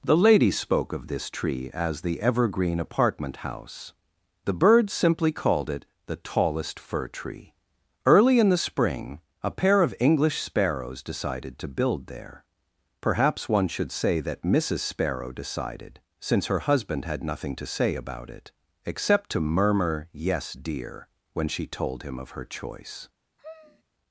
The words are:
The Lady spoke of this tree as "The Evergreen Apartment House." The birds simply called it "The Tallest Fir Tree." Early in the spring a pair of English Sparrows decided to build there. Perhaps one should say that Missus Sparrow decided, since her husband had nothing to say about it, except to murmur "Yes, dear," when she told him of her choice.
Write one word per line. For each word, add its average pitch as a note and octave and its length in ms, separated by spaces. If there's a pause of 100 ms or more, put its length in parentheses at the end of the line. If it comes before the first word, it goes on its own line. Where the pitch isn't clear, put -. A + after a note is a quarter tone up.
The C#3+ 140
Lady F#3 320
spoke D#2 440
of C#2+ 160
this C#2 200
tree C2 460
as D#2+ 260
"The E2+ 200
Evergreen F#2 580
Apartment D#2+ 580
House." - 560 (520)
The G2 80
birds G#3 400
simply E3 380
called D#2+ 380
it C#2+ 160 (220)
"The E2 80
Tallest D#2+ 640
Fir C2+ 280
Tree." - 460 (540)
Early A#3 320
in G#3+ 100
the F3+ 80
spring - 640 (220)
a G2+ 80
pair G3 320
of B2 160
English D3 400
Sparrows C2+ 640
decided C2 560
to D#2 80
build D#2+ 400
there. A1 360 (560)
Perhaps B2 480
one G2+ 200
should F2 240
say F2 300
that D2 220
Missus G2 380
Sparrow B1+ 500
decided, A1+ 680 (200)
since - 280
her F#2+ 180
husband A2+ 400
had D2+ 180
nothing D2 340
to C2 100
say A2+ 260
about A#1+ 380
it, G#1+ 200 (360)
except G3+ 420
to - 100
murmur E2+ 720
"Yes, E2 420
dear," C2 560 (240)
when D#2+ 140
she D2+ 200
told C2 340
him C2+ 160
of B1+ 140
her C2 140
choice. - 640 (1040)